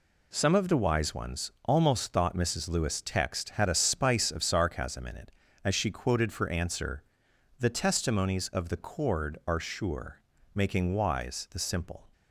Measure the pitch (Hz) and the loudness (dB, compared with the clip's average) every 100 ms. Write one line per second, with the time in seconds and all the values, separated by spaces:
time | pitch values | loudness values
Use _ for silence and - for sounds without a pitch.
0 | _ _ _ - 147 190 185 156 92 78 | _ _ _ 0 4 4 4 2 4 2
1 | 76 - 58 65 - _ - 151 160 117 | 0 -4 -8 -8 -10 _ 2 4 6 4
2 | - 95 87 90 85 78 80 82 76 - | 0 2 2 2 -2 -2 -2 0 0 -2
3 | - - 65 - - - 98 90 - - | -2 -2 -2 -4 -8 0 2 2 2 2
4 | 131 117 - 82 - 87 85 - 62 65 | 2 2 0 -2 0 2 2 0 -6 -6
5 | 60 58 - _ _ _ 101 95 110 - | -10 -12 -16 _ _ _ -2 0 -2 -2
6 | - 120 113 - 104 85 87 - 69 65 | 0 2 2 0 -2 0 -2 -2 -6 -8
7 | _ _ _ _ _ _ 117 117 190 185 | _ _ _ _ _ _ 0 2 0 0
8 | - 104 95 95 - 95 87 87 - - | 0 0 0 -2 -2 -4 -4 -6 -6 -4
9 | 143 82 76 78 - 82 - - 104 71 | 0 0 -2 -6 -2 -2 -2 -6 -4 -4
10 | - - _ _ _ 101 98 95 90 98 | -8 -16 _ _ _ -2 0 2 0 2
11 | 98 65 62 - - - - 92 85 - | 0 0 -4 -10 -10 -8 -4 -4 -4 -14
12 | - _ _ | -18 _ _